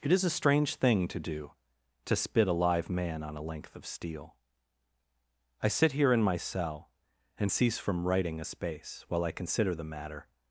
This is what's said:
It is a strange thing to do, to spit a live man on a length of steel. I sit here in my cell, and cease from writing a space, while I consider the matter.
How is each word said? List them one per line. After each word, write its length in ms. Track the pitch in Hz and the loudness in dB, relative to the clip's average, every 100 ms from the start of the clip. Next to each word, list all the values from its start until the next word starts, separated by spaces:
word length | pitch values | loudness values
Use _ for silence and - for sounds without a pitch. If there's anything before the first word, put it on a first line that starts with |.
It 100 | 139 | 4
is 120 | 180 | 4
a 80 | 185 | 2
strange 460 | - 147 143 147 - | 2 4 4 2 2
thing 300 | 127 107 90 | 4 4 2
to 100 | - | -4
do, 320 | 78 76 73 _ _ _ _ _ | -4 -6 -8 _ _ _ _ _
to 100 | - | -2
spit 320 | 110 - 117 95 | -2 2 2 4
a 60 | |
live 360 | 85 87 87 82 | 4 4 2 0
man 320 | 87 87 78 | -2 -2 -4
on 160 | 76 76 | -6 -6
a 40 | |
length 340 | 78 80 - | -6 -8 -10
of 100 | - | -16
steel. 520 | - - 82 78 73 _ _ _ _ _ _ _ _ _ _ _ _ _ | -14 -10 -8 -8 -12 _ _ _ _ _ _ _ _ _ _ _ _ _
I 60 | 107 | -2
sit 240 | - 160 | 2 2
here 200 | 135 139 | 4 4
in 120 | 120 | 4
my 140 | 104 90 | 4 0
cell, 520 | - 95 82 76 - _ _ _ _ - | -4 -4 -4 -6 -14 _ _ _ _ -4
and 140 | 101 | -2
cease 300 | - 120 113 | 2 0 0
from 280 | - 87 90 | -2 -2 2
writing 340 | 92 87 80 | 0 0 -4
a 40 | |
space, 640 | 80 - 87 76 - - - | -8 -8 -8 -8 -12 -18 -4
while 140 | 85 | -2
I 80 | 85 | -2
consider 440 | - 90 - 101 | -4 -4 0 0
the 80 | 82 | -2
matter. 440 | 78 78 76 76 - _ _ | -6 -8 -10 -12 -16 _ _